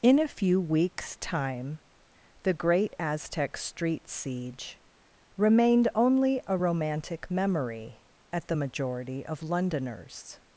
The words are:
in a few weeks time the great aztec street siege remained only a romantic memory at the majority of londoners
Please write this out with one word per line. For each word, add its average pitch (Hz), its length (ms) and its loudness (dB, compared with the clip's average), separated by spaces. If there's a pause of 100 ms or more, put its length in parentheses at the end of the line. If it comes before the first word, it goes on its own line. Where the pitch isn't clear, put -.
in 254 140 8
a 311 100 2
few 185 320 2
weeks 160 580 -2
time 135 600 -4 (640)
the 185 140 0
great 175 420 2
aztec 156 580 -4
street - 540 -4
siege 127 720 -8 (580)
remained 233 560 6
only 262 540 2
a 190 100 0
romantic 165 760 -2
memory 143 720 -2 (320)
at 175 160 -4
the 165 80 0
majority 131 720 -4
of 151 160 -8
londoners 156 960 -4 (180)